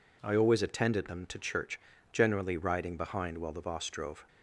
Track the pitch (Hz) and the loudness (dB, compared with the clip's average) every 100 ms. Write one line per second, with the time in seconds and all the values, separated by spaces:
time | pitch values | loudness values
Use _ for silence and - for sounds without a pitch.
0 | _ _ 107 104 113 113 95 - 117 107 | _ _ 0 4 6 6 2 0 2 2
1 | 90 87 90 90 - 90 - - - - | -4 -10 -10 -10 -4 -4 -4 -12 -14 -20
2 | _ - 110 101 92 85 90 90 87 82 | _ 4 4 4 0 -2 0 0 -2 -6
3 | 85 101 90 82 82 78 87 82 - - | -4 -2 -4 -4 -6 -6 -6 -6 -6 -6
4 | 76 76 - _ | -8 -8 -18 _